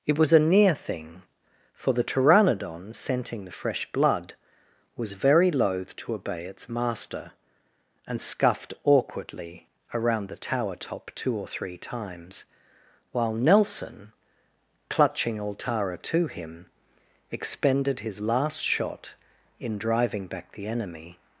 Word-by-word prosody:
It 150 0 +2
was 160 0 +5
a 160 - +11
near 185 +5 +6
thing, 85 - -8 0.5
for 130 - 0
the 120 0 +1
pteranodon, 120 - +4
scenting 125 -6 -3
the 90 - -14
fresh - - -4
blood, - - +2 0.6
was 110 -4 -3
very 150 - +5
loath 95 - 0
to - - -5
obey 85 - -5
its 95 +1 -11
master, 120 -1 -4 0.7
and - - -4
scuffed - - +1
awkwardly 120 -10 +1 0.3
around 115 -3 0
the - - -10
tower - - -2
top - - -9
two - - -2
or - - -5
three 90 -1 -6
times, 95 -4 -8 0.7
while 115 -2 0
Nelson, 130 - +3 0.8
clutching 115 -2 +2
Altara 105 -2 -3
to 165 0 0
him, 85 - -11 0.6
expended 140 -1 0
his 105 -2 -6
last 130 +9 0
shot - - -2 0.5
in 110 -3 -4
driving 115 -2 0
back 90 -1 -10
the 100 0 -8
enemy. 85 -7 -6
115 Hz, 125 wpm, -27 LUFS, 95-135 Hz, 0.8 s, a